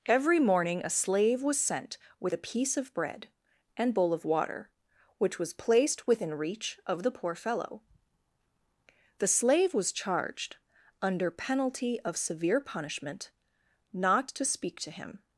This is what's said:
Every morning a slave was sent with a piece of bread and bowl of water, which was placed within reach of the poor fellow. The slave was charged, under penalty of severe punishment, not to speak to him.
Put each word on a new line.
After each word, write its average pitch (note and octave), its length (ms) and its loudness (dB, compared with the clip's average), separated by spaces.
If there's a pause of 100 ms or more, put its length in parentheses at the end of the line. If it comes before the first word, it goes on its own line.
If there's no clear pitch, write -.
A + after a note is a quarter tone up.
Every C#4+ 320 4
morning F3+ 440 4
a - 60 -4
slave G#3+ 540 2
was C#4+ 160 0
sent - 380 -4 (220)
with F3+ 140 -2
a E3+ 60 -2
piece B3 400 -2
of C4 160 -6
bread - 340 -6 (500)
and A#3+ 160 0
bowl F3+ 200 4
of E3 100 -2
water, - 480 -2 (460)
which - 220 0
was E3+ 140 -4
placed - 540 2
within F3+ 280 2
reach D#3 520 -6
of F3+ 160 -4
the B3 80 2
poor E3+ 240 -6
fellow. A3 480 -6 (1400)
The G3+ 80 0
slave D4+ 480 4
was F#3+ 160 0
charged, - 680 -4 (460)
under F#3 280 0
penalty C4 720 -2
of E3+ 160 -4
severe E3+ 440 0
punishment, D3+ 680 -10 (640)
not G3 360 2
to - 160 -4
speak - 360 -4
to D3+ 100 -10
him. - 280 -14 (180)